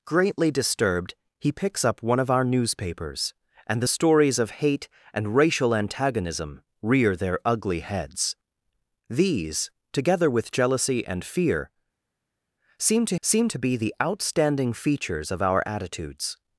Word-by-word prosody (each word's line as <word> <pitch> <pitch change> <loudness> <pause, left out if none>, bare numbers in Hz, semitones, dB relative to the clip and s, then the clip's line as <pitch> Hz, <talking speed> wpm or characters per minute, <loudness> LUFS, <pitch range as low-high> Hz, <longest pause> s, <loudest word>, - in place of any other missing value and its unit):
Greatly 170 -1 +2
disturbed, 95 -9 0 0.2
he 145 - 0
picks 195 -1 -2
up 120 -1 0
one 120 +3 +2
of 130 0 0
our 130 0 +4
newspapers 100 - -2 0.3
and 110 +3 -1
the 125 - +1
stories 150 -3 +5
of 115 +1 -3
hate 145 -1 0 0.3
and 105 +2 -3
racial 140 -6 +4
antagonism 90 - -3 0.2
rear 115 -3 +4
their 90 0 -3
ugly 110 -7 0
heads. 90 -3 -3 0.7
These, 110 - 0 0.2
together 175 +2 +3
with 115 -4 -2
jealousy 125 -2 +1
and 90 -2 -6
fear, 180 -1 -1 1.1
seem 225 +1 +4
to 195 -4 0
seem 225 +1 +4
to 220 - -4
be 125 0 0
the 110 -3 -3
outstanding 150 - +1
features 110 - -3
of - - -5
our 95 0 +3
attitudes. 85 -8 -6
120 Hz, 135 wpm, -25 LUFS, 95-145 Hz, 1.1 s, stories